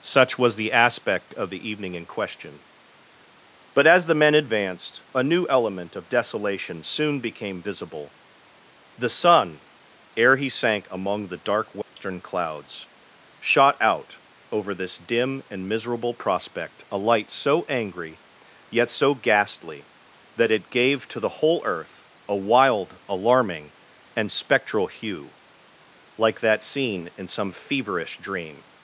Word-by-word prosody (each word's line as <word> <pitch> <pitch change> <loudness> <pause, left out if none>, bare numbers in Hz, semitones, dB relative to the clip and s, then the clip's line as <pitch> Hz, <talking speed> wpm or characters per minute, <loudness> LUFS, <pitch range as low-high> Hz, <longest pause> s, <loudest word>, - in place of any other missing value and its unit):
Such 130 -2 +4
was 120 -3 +4
the 110 +1 -3
aspect 120 0 +3
of - - -6
the 110 - -8
evening 100 -4 -7
in 85 -1 -10
question: - - -8 1.1
but 140 +2 +5
as 175 +2 +8
the 165 - +3
men 150 -1 +6
advanced, 105 - 0
a 130 - +2
new 170 +6 +2
element 100 - 0
of - - -12
desolation 100 -5 -2
soon 150 - 0
became 105 -6 -7
visible. 85 -7 -10 0.8
The 120 +1 -2
sun, 115 - +5 0.6
ere 130 +4 +7
he 140 0 -2
sank 110 -6 0
among 100 +2 -5
the 90 - -9
dark - - -2
western 90 -2 -10
clouds, - - -7 0.5
shot - - +6
out - - +1 0.3
over 105 -1 -3
this 95 -1 -7
dim 125 +3 -2
and 95 -1 -8
miserable 120 +2 -3
prospect - - -4
a - - -4
light 110 +1 +1
so 150 +5 +1
angry, 90 - -5 0.5
yet 120 +1 +2
so 140 +1 +3
ghastly, 105 -5 0 0.4
that 115 -1 +2
it 110 - 0
gave 130 +2 +2
to - - -8
the - - -5
whole 160 +2 +3
earth - - -6 0.2
a 100 - -2
wild, 105 -3 +3
alarming, 95 - +1 0.4
and - - -1
spectral - - +1
hue, - - -9 0.8
like 110 -1 +1
that 110 -1 +2
seen 105 -11 -3
in 95 -2 -10
some 100 +1 -4
feverish 130 +4 -4
dream. 85 -7 -8
110 Hz, 140 wpm, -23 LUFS, 95-130 Hz, 1.1 s, as